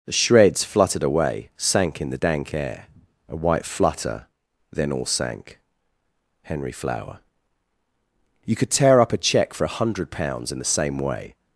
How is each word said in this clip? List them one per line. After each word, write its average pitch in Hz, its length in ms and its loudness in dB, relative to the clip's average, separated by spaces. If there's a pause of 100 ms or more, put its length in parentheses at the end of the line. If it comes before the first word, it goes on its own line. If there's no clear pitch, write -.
The - 60 -10
shreds 110 520 6
fluttered 90 400 0
away, 69 540 -2
sank 90 440 0
in 71 80 -6
the 65 80 -8
dank 76 400 -2
air: 69 320 -6 (420)
a - 60 -10
white 82 300 0
flutter, 64 640 -2 (440)
then 73 220 -2
all 64 120 -4
sank. - 540 -6 (840)
Henry 69 280 -6
Flower. 57 500 -8 (1200)
You 110 100 0
could - 160 -2
tear 135 300 6
up 113 100 4
a 104 60 -2
cheque - 360 0
for - 120 -2
a - 140 -8
hundred 98 320 -2
pounds 64 400 -6
in 65 80 -8
the 65 60 -10
same 71 340 -2
way. 55 360 -6 (200)